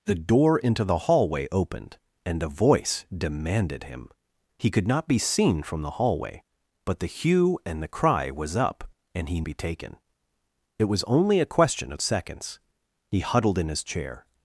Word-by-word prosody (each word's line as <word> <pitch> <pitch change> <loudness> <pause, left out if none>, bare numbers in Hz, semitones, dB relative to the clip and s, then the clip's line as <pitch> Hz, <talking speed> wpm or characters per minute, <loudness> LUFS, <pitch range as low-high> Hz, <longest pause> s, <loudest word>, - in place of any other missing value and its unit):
The 100 - +1
door 130 - +4
into 115 -3 +1
the 90 -5 +1
hallway 80 - +2
opened, 95 -1 -4 0.3
and 85 -2 -4
a 85 - -2
voice 70 -1 +2
demanded 80 - -3
him. 60 -2 -14 0.5
He - - 0
could - - +1
not 155 +6 0
be 135 -6 +3
seen 105 - +2
from 80 +1 -7
the 75 -1 -7
hallway, - - -2 0.4
but - - -3
the - - -4
hue 180 +2 +2
and 80 -2 -7
the 80 - -6
cry 65 -2 +1
was 75 +2 -7
up; - - -2 0.2
and - - -6
he 85 -2 -3
be 75 - -8
taken. 85 -3 -8 0.8
It 110 - +3
was 105 -3 +1
only 175 - +4
a 150 - +2
question 75 - +2
of 75 - -12
seconds. - - -3 0.5
He 95 - 0
huddled 105 -3 +2
in 80 -3 -1
his 75 - -3
chair. - - -8
90 Hz, 180 wpm, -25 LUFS, 75-125 Hz, 0.8 s, door